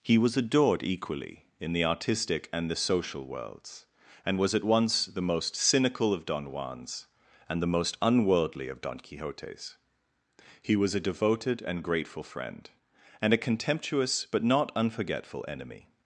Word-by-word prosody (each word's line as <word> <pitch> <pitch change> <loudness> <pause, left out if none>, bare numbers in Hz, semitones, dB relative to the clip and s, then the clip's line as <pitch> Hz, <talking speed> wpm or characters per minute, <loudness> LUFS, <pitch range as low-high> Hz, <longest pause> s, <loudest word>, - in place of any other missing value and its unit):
He 115 - +5
was 120 +1 +4
adored 135 +3 +4
equally 80 -7 -6
in 80 +2 -5
the 85 -1 +2
artistic 110 +7 -1
and 85 0 -3
the 80 - -2
social 80 -7 -1
worlds, - - -11 0.4
and 95 0 0
was 95 +2 +2
at 110 - +2
once 110 +1 +4
the 90 - -7
most 85 -2 -1
cynical 125 -5 +4
of 85 -5 -4
Don 75 -1 -3
Juans 65 -2 -8 0.4
and 85 +2 -2
the 85 - 0
most 85 0 0
unworldly 95 - +3
of 65 -1 -10
Don - - -7
Quixotes. - - -11 0.8
He 110 - +2
was 100 -1 +2
a - - +2
devoted 110 +5 0
and 85 -1 -5
grateful 85 -2 -3
friend, - - -10 0.5
and 110 +1 +4
a - - +7
contemptuous 135 +2 0
but - - -1
not 135 +5 +3
unforgetful 115 -3 -3
enemy. 60 - -12
100 Hz, 155 wpm, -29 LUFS, 85-115 Hz, 0.8 s, a